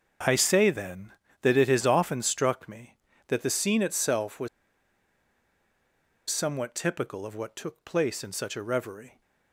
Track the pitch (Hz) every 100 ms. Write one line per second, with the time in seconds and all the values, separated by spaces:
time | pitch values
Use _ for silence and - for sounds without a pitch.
0 | _ _ - 127 - 185 208 120 95 92
1 | 104 - _ _ 131 127 131 127 123 139
2 | 175 135 113 - 131 127 - 107 120 _
3 | _ _ - 123 131 - 196 220 190 -
4 | - 117 104 - 123 _ _ _ _ _
5 | _ _ _ _ _ _ _ _ _ _
6 | _ _ - - 156 143 120 - 123 -
7 | 120 95 104 107 110 - - - - 170
8 | 143 - 107 - 110 123 104 127 113 98
9 | 127 _ _ _ _